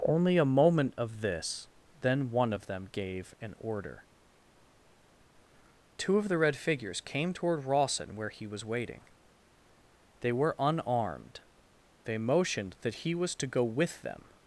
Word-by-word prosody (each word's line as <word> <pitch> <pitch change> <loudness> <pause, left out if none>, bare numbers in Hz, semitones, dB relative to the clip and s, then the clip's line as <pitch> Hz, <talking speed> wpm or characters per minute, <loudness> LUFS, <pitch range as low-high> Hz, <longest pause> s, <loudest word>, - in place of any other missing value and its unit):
Only 180 +3 +5
a 165 - +7
moment 140 +1 +6
of 115 -2 -5
this, 85 -7 -3 0.3
then 130 0 +2
one 120 -2 +3
of 100 0 -5
them 95 -1 -8
gave 95 -2 -7
an 110 -5 -10
order. 105 -5 -7 1.9
Two 195 +2 +3
of 210 -1 0
the 175 - +3
red 155 -3 +4
figures 130 -7 -2
came 165 +6 -2
toward 170 -6 -1
Rawson 140 0 +2
where 105 0 -6
he 110 - -12
was 105 +1 -8
waiting. 115 +1 -5 1.2
They 120 - +1
were 145 +7 +2
unarmed. 120 - -1 0.7
They 110 -1 -2
motioned 110 - +1
that 115 -4 -3
he 165 0 -2
was 180 +1 -1
to 140 - -2
go 125 -1 +1
with 160 +10 -1
them. - - -10
125 Hz, 150 wpm, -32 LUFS, 110-160 Hz, 1.9 s, a